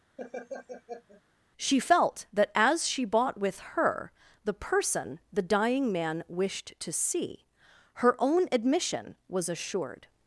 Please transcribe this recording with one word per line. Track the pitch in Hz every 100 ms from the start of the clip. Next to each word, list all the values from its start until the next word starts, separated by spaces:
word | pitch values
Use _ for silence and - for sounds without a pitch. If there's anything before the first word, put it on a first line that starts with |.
| _ - 247 247 240 254 - 247 - 233 _ 208 _ _ _ -
She | - 269
felt | - 339 196 - -
that | 202 202
as | 208 226 277 -
she | -
bought | 233 220 247 -
with | 196 -
her | - - 254 - - _ - _
the | 214
person | 202 - 392 - 165 131 139 _
the | 196
dying | 180 208 226 262 262
man | 180 165 160 -
wished | 175 190 - - -
to | -
see, | - - 359 233 - _ _ - - _ -
her | 247 -
own | 254 339 359
admission | 247 240 330 - 123 104 - _
was | 180 175
assured. | 165 - 190 131 87 - _